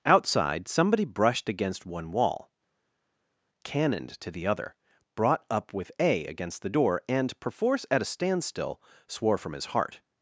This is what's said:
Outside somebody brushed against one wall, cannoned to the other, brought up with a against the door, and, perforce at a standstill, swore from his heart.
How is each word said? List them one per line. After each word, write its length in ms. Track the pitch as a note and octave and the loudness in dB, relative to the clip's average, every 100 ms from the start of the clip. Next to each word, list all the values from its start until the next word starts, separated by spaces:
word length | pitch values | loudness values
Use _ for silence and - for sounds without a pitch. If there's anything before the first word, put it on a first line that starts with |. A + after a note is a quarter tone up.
Outside 600 | - F#3+ - A#2 D2 D#2 F#2+ | 8 6 6 0 0 -2 -2
somebody 380 | - F#3 G#3+ | 2 4 4
brushed 420 | E3 F#2+ A2 A#2+ - | 0 4 4 4 -4
against 380 | G2 F#2+ F#2 | -2 -2 -4
one 260 | F#2 E2+ E2 | -8 -8 -4
wall, 380 | G2 A#2 - - _ _ _ _ _ _ _ _ _ _ _ | 0 0 -2 -12 _ _ _ _ _ _ _ _ _ _ _
cannoned 580 | - C#3 D3+ F#2+ B1+ - | -4 0 2 0 -6 -10
to 120 | - | -10
the 140 | E2+ F2+ | -4 -2
other, 280 | G#2+ - _ _ _ _ - | -2 -6 _ _ _ _ 0
brought 280 | A#2 D#3 _ | 0 0 _
up 240 | A2 - | -4 -4
with 180 | G2 F2 - | -8 -8 0
a 240 | E3+ G2 D2+ | 2 2 -2
against 360 | D2+ F2 - | -6 -8 -6
the 80 | G2 | -2
door, 320 | C#3+ A#2 F2 - | 2 2 2 0
and, 280 | C3 C3 - | 0 0 -4
perforce 440 | B2 - A#3 C4+ - | -10 -2 -2 -2 0
at 80 | C3 | 0
a 80 | G#2 | 0
standstill, 720 | - F3+ F#3 - - C#2 - _ - _ | -2 -2 0 -4 -6 -6 -8 _ -20 _
swore 300 | - A2 G2 | -2 0 0
from 160 | F#2 | -2
his 140 | D2 - | -8 -4
heart. 340 | A#2 - - _ _ | -2 -2 -8 _ _